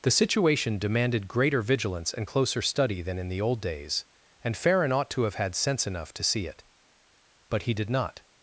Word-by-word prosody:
The 130 Hz, -, +3 dB
situation 155 Hz, -, +4 dB
demanded 115 Hz, +1 st, 0 dB
greater 130 Hz, +6 st, +2 dB
vigilance 105 Hz, -8 st, 0 dB
and 110 Hz, -4 st, -6 dB
closer 130 Hz, +6 st, +1 dB
study 125 Hz, -10 st, +1 dB
than 90 Hz, +1 st, -6 dB
in 90 Hz, 0 st, -6 dB
the 95 Hz, +2 st, -4 dB
old 115 Hz, +1 st, 0 dB
days, 75 Hz, -3 st, -3 dB, 0.4 s
and 115 Hz, -2 st, -2 dB
Farron 175 Hz, -6 st, +3 dB
ought 140 Hz, +1 st, 0 dB
to 125 Hz, -, 0 dB
have 105 Hz, -4 st, -1 dB
had 95 Hz, -3 st, -3 dB
sense 140 Hz, -6 st, +1 dB
enough 90 Hz, -6 st, -7 dB
to -, -, -10 dB
see -, -, +2 dB
it. -, -, -14 dB, 0.9 s
But -, -, -1 dB
he 120 Hz, -, 0 dB
did 110 Hz, +1 st, -4 dB
not. 130 Hz, 0 st, -2 dB
115 Hz, 200 wpm, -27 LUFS, 95-135 Hz, 0.9 s, situation